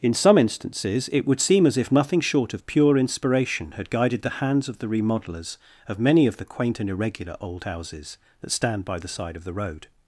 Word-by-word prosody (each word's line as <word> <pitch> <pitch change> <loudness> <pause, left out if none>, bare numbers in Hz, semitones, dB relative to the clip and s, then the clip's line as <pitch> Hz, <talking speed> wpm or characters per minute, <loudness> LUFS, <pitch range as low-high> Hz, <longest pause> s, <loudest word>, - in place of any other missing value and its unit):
In 120 -1 +1
some 200 - +7
instances 125 +3 -2
it 140 - 0
would 135 -1 +2
seem 185 +4 +6
as 135 - 0
if 125 - -1
nothing 145 +5 +3
short 140 -6 0
of - - -14
pure 145 -3 +4
inspiration 130 - -1
had - - -11
guided 120 +1 0
the - - -5
hands 140 0 0
of 125 -6 -10
the 115 - -7
remodelers 110 -6 -3 0.3
of 105 -1 -8
many 145 +6 +6
of 115 - -1
the 95 - -11
quaint 120 +3 -4
and 100 -3 -4
irregular 95 -3 -6
old 90 0 -11
houses 80 -3 -10 0.2
that - - -5
stand 110 -6 -2
by 95 -2 -6
the 90 +2 -12
side 85 -2 -8
of 85 - -14
the 90 - -9
road. 90 -5 -8
115 Hz, 220 wpm, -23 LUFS, 95-135 Hz, 0.3 s, some